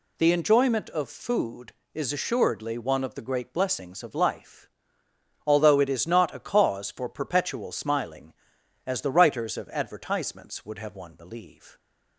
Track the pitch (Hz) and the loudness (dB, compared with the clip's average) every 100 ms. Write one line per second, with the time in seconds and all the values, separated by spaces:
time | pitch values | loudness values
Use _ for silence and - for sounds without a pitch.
0 | _ _ 165 175 165 226 262 226 - 160 | _ _ 2 2 4 4 4 0 -2 -4
1 | 131 - - 233 117 120 123 _ _ 151 | -4 -8 -2 0 -2 -6 -16 _ _ -6
2 | 131 147 - 247 190 104 110 120 117 135 | -4 -4 -2 2 2 0 -4 -4 0 -2
3 | 131 - 113 131 123 165 190 - 92 95 | -2 -6 -4 -4 -4 -2 -2 -2 -8 -12
4 | 113 147 170 - - - _ _ _ _ | -8 0 0 0 -18 -20 _ _ _ _
5 | _ _ _ _ - 147 151 143 135 127 | _ _ _ _ 2 6 8 6 4 0
6 | 160 180 175 131 - 208 147 98 101 - | 2 2 2 -4 0 2 4 0 -8 -6
7 | 123 - 135 180 180 123 95 - 143 143 | -8 -4 0 0 0 -8 -6 -6 -2 -2
8 | 95 76 78 _ _ _ _ _ - 131 | -2 -10 -20 _ _ _ _ _ -6 -2
9 | 143 143 170 123 113 - 104 147 123 104 | 2 6 6 4 -4 -6 -6 -4 -4 -8
10 | - 101 - - - - 104 101 107 98 | -6 -4 -4 -10 -12 -12 -10 -10 -10 -10
11 | 87 82 85 113 87 78 - - _ _ | -14 -14 -12 -12 -12 -20 -20 -20 _ _
12 | _ | _